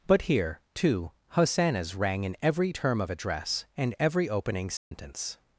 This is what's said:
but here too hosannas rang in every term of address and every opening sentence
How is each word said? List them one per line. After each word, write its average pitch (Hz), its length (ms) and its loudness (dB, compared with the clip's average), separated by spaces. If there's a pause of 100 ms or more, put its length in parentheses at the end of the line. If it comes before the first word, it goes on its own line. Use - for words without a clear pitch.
but 190 160 6
here 90 380 0 (120)
too 95 380 0 (240)
hosannas 151 580 2
rang 98 300 0
in 92 180 -2
every 170 320 0
term 123 320 0
of 92 100 -2
address 85 560 -4 (120)
and 127 220 -2
every 156 300 0
opening 98 400 -2
sentence - 680 -12 (220)